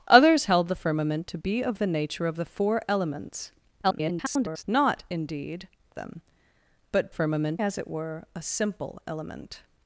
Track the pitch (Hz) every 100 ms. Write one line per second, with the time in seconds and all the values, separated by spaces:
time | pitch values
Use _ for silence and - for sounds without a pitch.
0 | - 247 311 320 - 180 170 180 165 156
1 | 151 151 170 165 190 220 240 202 202 156
2 | 151 - 170 160 165 - 202 226 - 202
3 | 170 143 - - - _ _ _ 190 190
4 | 156 170 - 277 202 160 - 247 277 -
5 | - 170 151 147 143 170 190 _ _ -
6 | 50 165 _ _ _ _ _ _ _ 202
7 | - - 156 151 151 165 202 - - 160
8 | 160 160 - 180 - - 208 185 143 -
9 | - 156 156 71 - - _ _